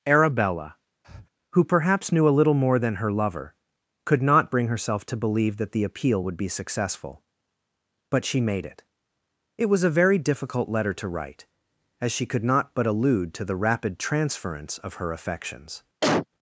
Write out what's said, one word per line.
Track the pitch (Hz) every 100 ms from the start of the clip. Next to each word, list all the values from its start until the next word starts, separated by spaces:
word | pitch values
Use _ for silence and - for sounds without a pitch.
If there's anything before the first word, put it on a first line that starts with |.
| -
Arabella, | 147 160 120 101 85 76 - _ _ - - - _ _
who | 180
perhaps | 165 175 170 196 -
knew | 165 156
a | 139
little | 151 143
more | 131 127
than | 117 98
her | 110
lover, | 104 107 82 71 _ _ _ _ _
could | - 143
not | 135 151 -
bring | 127 117
herself | 113 - 104 -
to | 113
believe | 110 110 110 104
that | 104
the | 110
appeal | 101 - 139 101
would | 90 87
be | 95
successful, | - 98 - 98 - 69 67 _ _ _ _ _ _ _ _ _
but | 127
she | - 135
made | 113 98 -
it. | - _ _ _ _ _ _ _ -
It | 220
was | 196
a | 180
very | 156 180 196
difficult | 143 139 131 123 -
letter | 110 104
to | 92 98
write, | 85 71 - - _ _ _ _ _
as | 123
she | - 123
could | 123
not | 117 135 -
but | - 113
allude | 107 135 113 85
to | -
the | 95 92
rapid | 107 113 107 87
transference | - 151 151 - 92 76 76 -
of | 98 -
her | 87
affections. | 82 - 85 - 62 76 - _ _ - - - _